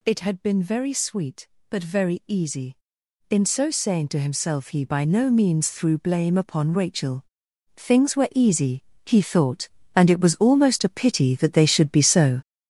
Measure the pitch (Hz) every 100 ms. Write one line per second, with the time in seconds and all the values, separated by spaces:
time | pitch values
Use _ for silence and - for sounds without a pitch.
0 | - 214 196 190 208 196 175 226 269 262
1 | - 208 139 - - _ _ 208 170 196
2 | 180 175 - 202 156 139 131 - _ _
3 | _ _ _ 208 196 - 302 294 220 175
4 | 147 151 143 139 170 147 - 147 131 143
5 | 151 202 262 233 196 160 151 - 165 156
6 | 175 175 170 180 185 160 151 180 180 -
7 | 135 131 _ _ _ _ _ - - 247
8 | 285 277 262 262 240 160 135 131 _ -
9 | - 220 175 180 135 - - - - -
10 | 175 175 175 160 226 277 285 - 190 -
11 | 254 - 131 131 160 165 156 - 151 156
12 | 143 180 143 127 - _